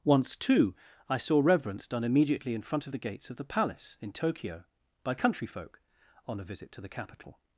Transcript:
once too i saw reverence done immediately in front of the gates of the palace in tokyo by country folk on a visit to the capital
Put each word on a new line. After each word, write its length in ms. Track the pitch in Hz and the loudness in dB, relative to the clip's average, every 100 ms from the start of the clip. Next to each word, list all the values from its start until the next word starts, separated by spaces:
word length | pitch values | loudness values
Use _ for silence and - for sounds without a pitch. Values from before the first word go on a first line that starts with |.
once 320 | 151 139 127 | 6 6 4
too 380 | - - 254 107 - - _ _ | -4 2 4 4 0 -20 _ _
i 80 | 131 | -4
saw 240 | - 151 | 4 4
reverence 460 | 143 180 107 98 - | 6 4 2 -8 -6
done 160 | 120 | -4
immediately 500 | 117 135 147 143 127 | 2 4 4 0 -2
in 60 | 113 | -6
front 260 | 107 151 - | -4 -6 -4
of 60 | |
the 60 | 135 | -8
gates 320 | 110 101 - | -8 -10 -12
of 80 | 131 | -12
the 60 | |
palace 540 | 135 220 170 - - - | -6 -2 -2 -4 -18 -14
in 140 | 107 | -12
tokyo 520 | - 165 160 101 85 - _ _ _ | -4 -4 -4 -10 -10 -16 _ _ _
by 120 | - | -6
country 320 | 131 247 - 113 | 0 0 0 -8
folk 340 | 95 82 _ _ _ _ _ - | -10 -14 _ _ _ _ _ -10
on 120 | 104 | -10
a 40 | |
visit 280 | 90 95 - | -8 -12 -14
to 80 | - | -16
the 80 | 95 | -12
capital 500 | - 104 - - - _ | -12 -12 -16 -20 -20 _